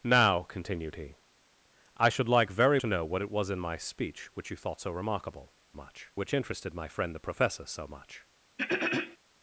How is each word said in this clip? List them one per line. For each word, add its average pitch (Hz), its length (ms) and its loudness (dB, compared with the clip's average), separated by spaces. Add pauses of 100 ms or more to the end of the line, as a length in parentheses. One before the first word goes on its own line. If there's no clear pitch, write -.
"Now," 113 400 8
continued 85 520 -6
he, 71 200 -12 (800)
"I 117 140 4
should 117 180 0
like 117 220 6
very 127 300 4
to 127 100 0
know 90 160 0
what 92 200 -2
it 101 80 -6
was 104 180 0
in 95 80 0
my 85 180 -4
speech - 600 -8
which - 160 -10
you 92 40 -6
thought - 240 -6
so 95 120 -6
remarkable, 87 640 -6 (160)
much - 460 -16
which 98 160 -2
interested 123 400 -4
my 82 140 -8
friend 87 260 -4
the 78 60 -10
professor - 460 0
so - 200 -10
much?" - 400 -18 (1160)